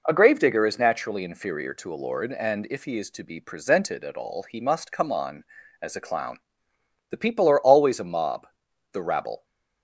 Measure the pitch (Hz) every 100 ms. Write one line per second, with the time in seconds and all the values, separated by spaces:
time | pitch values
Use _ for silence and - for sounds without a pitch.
0 | - 156 226 302 139 110 107 104 120 113
1 | - 104 90 87 101 76 65 69 95 76
2 | 65 65 120 131 110 104 104 135 - 113
3 | 95 - 90 82 - 87 98 170 196 -
4 | 73 - - - - 113 123 165 - -
5 | 156 90 69 76 _ - - _ 80 -
6 | - 80 64 60 _ _ _ _ _ _
7 | _ - 220 226 170 143 127 143 143 117
8 | 90 85 78 58 _ _ _ _ _ 98
9 | 85 76 - 55 _ _ _ _